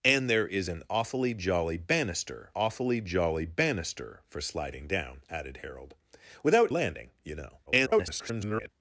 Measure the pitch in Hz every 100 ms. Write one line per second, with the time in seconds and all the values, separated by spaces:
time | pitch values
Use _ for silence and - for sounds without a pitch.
0 | 131 135 127 110 104 98 90 82 - 107
1 | 117 131 127 113 92 87 82 82 85 165
2 | 113 82 - 60 - 98 110 - 127 120
3 | 98 90 85 80 80 85 160 104 80 -
4 | 58 - _ - 73 82 69 65 73 95
5 | 65 65 _ 82 67 65 69 65 69 -
6 | _ - - - 147 226 233 160 117 67
7 | 62 _ - 76 71 - - 127 131 226
8 | 85 - - 113 104 117 - _